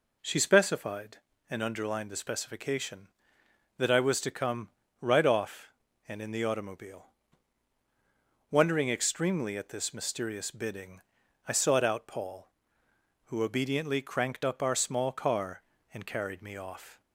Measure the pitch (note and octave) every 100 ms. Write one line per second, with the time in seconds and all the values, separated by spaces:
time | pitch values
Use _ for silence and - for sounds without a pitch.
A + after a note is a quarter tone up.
0 | _ _ - D#3 - G3 G3 D3+ A2 G2+
1 | G#2+ - _ _ _ A#2+ A2+ A2 G#2+ G#2+
2 | G#2 G2 - A2+ - A2 - C3+ - G2
3 | G2+ _ _ _ _ _ _ - B2+ B2
4 | C3 B2+ C3 - B2+ A#2+ G#2+ _ _ _
5 | A#2+ C3+ D#3 A2 G2+ - - _ _ _
6 | - G#2+ A2 A2 A2+ A2 G2+ F#2 G2+ F#2
7 | - _ _ _ _ _ _ _ _ _
8 | _ _ _ _ _ D3 E3 D#3+ C3 A#2
9 | - - E3+ F#3 A2 G2+ - G#2 - A2
10 | - - A2+ G2+ - A2 A2 G2 F#2 F#2
11 | _ _ _ _ - - - C3 A#2+ G#2+
12 | - B2 F#2+ F#2+ - _ _ _ _ _
13 | _ _ _ A2+ A2 A#2+ C3+ C#3 D#3 C#3
14 | - - B2+ - C3+ - C3 B2+ - B2+
15 | C3 - C#3+ A2 F#2+ F#2 _ _ _ A2+
16 | G#2+ A2+ G2 F#2 G#2 G2 F#2 F#2 - -
17 | _